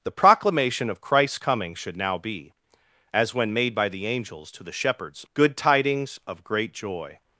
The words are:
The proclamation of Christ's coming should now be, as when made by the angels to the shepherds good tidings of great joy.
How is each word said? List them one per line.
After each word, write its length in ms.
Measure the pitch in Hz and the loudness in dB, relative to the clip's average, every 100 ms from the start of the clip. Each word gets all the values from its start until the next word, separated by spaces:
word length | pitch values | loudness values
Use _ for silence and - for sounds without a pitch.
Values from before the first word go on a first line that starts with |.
The 80 | - | -8
proclamation 760 | - 190 220 208 160 127 - 120 | 6 6 8 4 2 0 -2 -4
of 100 | 95 | -6
Christ's 380 | - 139 143 - | 2 4 4 -2
coming 400 | - 120 87 85 | -2 -2 -4 -8
should 220 | 98 87 | -10 -4
now 200 | 98 92 | -4 -4
be, 360 | 110 98 71 _ _ _ _ _ _ | -6 -10 -14 _ _ _ _ _ _
as 220 | 107 113 | 0 0
when 180 | 123 110 | 0 0
made 240 | 110 123 107 | 0 0 0
by 140 | 104 | -2
the 160 | 95 104 | -2 -4
angels 440 | 123 107 78 78 | -4 -6 -14 -16
to 120 | - | -16
the 80 | 92 | -14
shepherds 540 | - 135 - 78 - - | -2 -2 -2 -8 -14 -10
good 220 | - 147 135 | 2 2 4
tidings 640 | 156 139 139 139 139 - - | 2 4 2 -2 -6 -10 -14
of 180 | 90 | -14
great 280 | - 107 110 | -4 -4 -2
joy. 460 | - 104 87 73 76 _ | -8 -8 -8 -10 -16 _